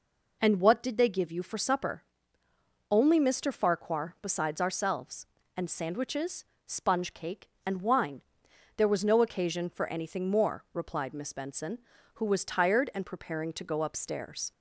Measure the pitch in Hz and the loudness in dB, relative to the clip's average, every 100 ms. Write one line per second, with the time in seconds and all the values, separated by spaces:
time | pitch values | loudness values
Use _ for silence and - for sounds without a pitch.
0 | _ _ _ _ 220 196 196 233 254 214 | _ _ _ _ 2 6 6 6 0 2
1 | 240 185 165 170 180 214 - 262 175 156 | 4 4 -2 -4 -6 -4 0 0 -2 -6
2 | _ _ _ _ _ _ _ _ _ 208 | _ _ _ _ _ _ _ _ _ 4
3 | 294 330 262 262 285 - 185 170 - 156 | 6 6 4 0 -4 0 0 0 -2 -4
4 | 170 - 190 - 156 156 180 - 196 143 | -4 -8 -6 -2 -2 0 -2 0 -2 -2
5 | 147 - - _ _ - 175 - 165 185 | -6 -16 -18 _ _ -6 -6 -4 -4 -4
6 | 254 285 349 - _ _ - - - 180 | -4 -4 -4 -8 _ _ -12 -2 0 0
7 | 180 - 165 208 - _ 190 190 202 254 | -2 -8 -10 -10 -16 _ -6 -4 2 2
8 | 151 135 _ _ _ _ _ - 214 202 | 0 -6 _ _ _ _ _ 0 2 4
9 | 208 226 226 - 175 165 175 - - - | 4 4 4 2 -2 -2 -6 -4 -4 -4
10 | 160 190 185 208 190 - _ 175 165 156 | -6 -4 0 2 2 -2 _ -8 -6 -6
11 | 131 147 147 - 135 - 156 233 _ - | -6 -6 -10 -8 -10 -8 -8 -8 _ -20
12 | _ - 220 196 - - 180 220 285 196 | _ -6 0 0 0 2 4 4 2 -4
13 | 190 175 - 160 160 - 135 156 156 - | -8 -10 -6 -4 -4 -6 -4 -2 -2 -4
14 | - 143 - - - _ | -8 -8 -8 -10 -10 _